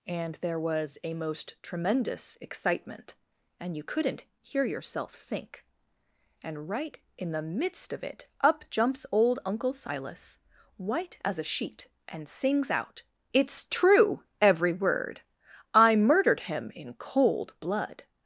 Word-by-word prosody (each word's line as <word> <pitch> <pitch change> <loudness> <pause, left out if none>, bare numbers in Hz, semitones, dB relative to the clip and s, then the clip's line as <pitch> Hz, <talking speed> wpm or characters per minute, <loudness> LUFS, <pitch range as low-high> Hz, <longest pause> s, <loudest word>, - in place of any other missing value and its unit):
and 165 -2 -6
there 170 -2 -3
was 155 -3 -2
a 165 - -5
most 160 -1 -6
tremendous 200 +8 -2
excitement, - - -4 0.4
and 175 -2 -7
you 150 - -8
couldn't 315 - -3 0.2
hear 275 -1 -2
yourself - - -4
think; - - -10 0.8
and 155 -1 -10
right 270 - -6 0.2
in 175 -4 -6
the 155 0 -4
midst 230 - 0
of - - -9
it - - -10
up 300 +2 +4
jumps 255 +4 +1
old 235 +5 +3
Uncle 230 +7 -2
Silas, 275 - -5 0.4
white 225 - -5
as 195 -2 0
a 155 - -4
sheet, - - -4 0.2
and 155 -2 -11
sings 275 - +2
out: 470 - -3 0.3
"It's 270 +1 +6
true, 405 +2 +5 0.2
every 180 -4 +5
word, - - -2 0.5
I 225 0 +9
murdered 305 - +5
him - - -6
in - - -14
cold 270 0 0
blood! - - -5
215 Hz, 140 wpm, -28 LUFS, 165-275 Hz, 0.8 s, I